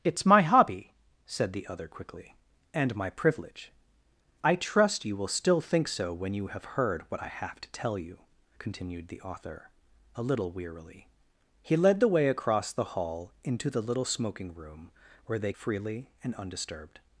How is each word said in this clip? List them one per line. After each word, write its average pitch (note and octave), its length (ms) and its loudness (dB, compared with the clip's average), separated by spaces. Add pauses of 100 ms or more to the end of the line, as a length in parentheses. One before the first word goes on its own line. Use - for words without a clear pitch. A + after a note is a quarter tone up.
"It's - 220 0
my G3+ 160 10
hobby," D#3+ 540 4 (320)
said G2 260 -2
the G2 140 -6
other E2+ 200 -8
quickly, - 480 -16 (380)
"and C3+ 220 0
my F#2+ 160 -4
privilege." - 600 0 (720)
"I D#3+ 120 6
trust G#3 500 2
you G#2 100 -2
will G2 120 -4
still F3 340 2
think E3 260 0
so F2+ 240 -4
when F#2 220 -4
you G2+ 140 -4
have - 260 -10
heard G2 380 0
what - 100 -6
I - 60 -10
have - 340 -10
to - 80 -14
tell G#2+ 300 -4
you," F2 240 -12 (340)
continued F2 520 -8
the - 120 -12
author, E2+ 480 -12 (460)
a A#2+ 80 -6
little A#2 280 -2
wearily. E2 600 -12 (500)
He D#3+ 160 2
led G3 220 6
the A#3+ 80 6
way D#3+ 220 4
across A2 420 0
the - 260 -4
hall E2+ 340 -4 (120)
into B2+ 260 -2
the A#2+ 140 -2
little A#2+ 220 -2
smoking F#2+ 500 -4
room D#2+ 360 -16 (360)
where A2+ 100 -2
they G2+ 160 -2
freely A2 580 -4 (140)
and A#2+ 100 -4
undisturbed. F2+ 640 -10 (220)